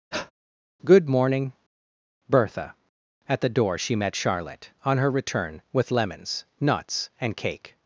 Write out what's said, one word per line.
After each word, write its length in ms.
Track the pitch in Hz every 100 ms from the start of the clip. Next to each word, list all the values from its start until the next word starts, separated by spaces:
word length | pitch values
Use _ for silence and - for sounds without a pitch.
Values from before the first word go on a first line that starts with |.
| _ - - _ _ _ _ _
"Good 240 | 135 190 151
morning, 460 | 131 127 135 135 - _ _ _ _ _ _ -
Bertha." 460 | 135 104 - 76 - _ _ _ _ -
At 120 | 135
the 100 | 131
door 260 | 113 104 85
she 180 | -
met 200 | 113 101
Charlotte, 560 | - 120 90 78 - - _
on 120 | 135 135
her 140 | 139
return, 500 | 131 - 113 82 78 _
with 180 | 135 117
lemons, 540 | 123 104 78 90 - - _
nuts, 480 | 143 101 - - - _
and 160 | 120
cake. 380 | 98 107 - - _